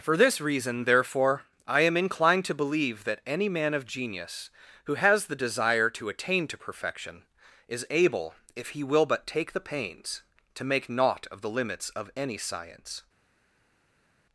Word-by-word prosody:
For 155 +1 +1
this 250 - +6
reason, 130 -5 -2
therefore, 130 +2 +4 0.2
I 140 +4 +4
am 165 +1 +5
inclined 175 0 +4
to - - -2
believe 145 -7 -1
that 105 0 -3
any 150 +10 -1
man 155 -6 0
of 140 -3 -3
genius 110 -7 -7 0.4
who 145 - -2
has 200 +5 +5
the 145 - -5
desire 115 -3 +2
to - - -7
attain 185 -4 -1
to - - -8
perfection, - - -9 0.4
is 120 +2 -6
able, 155 - +2 0.2
if 120 - -9
he 150 -2 -7
will 155 +3 +4
but - - -1
take 155 +1 -3
the 190 - -4
pains, 145 -7 -7 0.3
to - - -8
make 135 -1 0
naught 130 +2 +1
of 95 +1 -16
the - - -5
limits 120 -1 -4
of - - -9
any 135 -6 -5
science. 85 -4 -8
140 Hz, 165 wpm, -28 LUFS, 120-155 Hz, 0.4 s, this